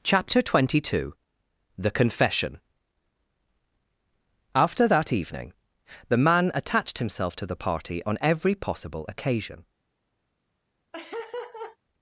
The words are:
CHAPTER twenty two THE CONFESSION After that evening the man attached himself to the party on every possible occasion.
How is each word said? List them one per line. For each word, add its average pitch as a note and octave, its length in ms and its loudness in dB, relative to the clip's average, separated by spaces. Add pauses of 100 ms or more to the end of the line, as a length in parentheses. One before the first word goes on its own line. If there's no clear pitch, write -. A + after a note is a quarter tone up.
CHAPTER G3 380 4
twenty D3+ 480 2
two C#2+ 240 0 (640)
THE G2 140 0
CONFESSION A2 640 2 (2000)
After E3+ 320 4
that E3 260 2
evening D2 400 -6 (560)
the A2+ 80 4
man E3+ 380 4
attached - 420 -2
himself G2+ 380 -2
to - 100 -6
the F2+ 100 -6
party E2+ 480 -4
on G#2+ 160 -2
every E3 360 0
possible D#2+ 540 -6
occasion. - 560 -4 (2250)